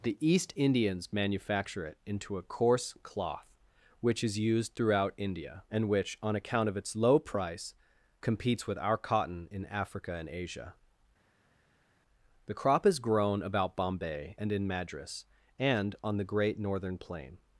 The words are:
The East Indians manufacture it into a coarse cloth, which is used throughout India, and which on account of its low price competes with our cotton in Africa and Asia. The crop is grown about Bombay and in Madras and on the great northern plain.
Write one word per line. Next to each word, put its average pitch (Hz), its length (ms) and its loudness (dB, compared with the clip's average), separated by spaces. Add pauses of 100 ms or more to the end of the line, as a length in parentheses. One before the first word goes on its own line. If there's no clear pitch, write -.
The 117 160 -2
East 165 360 4
Indians 113 560 2
manufacture 101 720 0
it 76 220 -12
into 101 300 -4
a 87 60 -6
coarse 123 500 2 (100)
cloth, - 520 -6 (440)
which 117 240 2
is 104 160 0
used 113 340 2
throughout 101 420 2
India, 90 540 -6
and 110 180 2
which 101 360 2
on 107 120 0
account 110 320 0
of 98 100 -2
its - 180 -8
low 120 240 6
price 90 560 -6 (440)
competes 117 460 0
with 98 140 -4
our 104 180 2
cotton 87 540 0
in 98 160 -6
Africa 98 480 -4
and 82 120 -6
Asia. 85 460 -8 (1700)
The 107 80 -6
crop 143 320 4
is 175 120 6
grown 104 440 2
about 95 340 0
Bombay 90 600 -4
and 104 140 -2
in 101 160 0
Madras 87 580 -6 (320)
and 110 460 2
on 104 140 0
the 101 60 -2
great 104 340 0
northern 95 400 -2
plain. 82 400 -12 (220)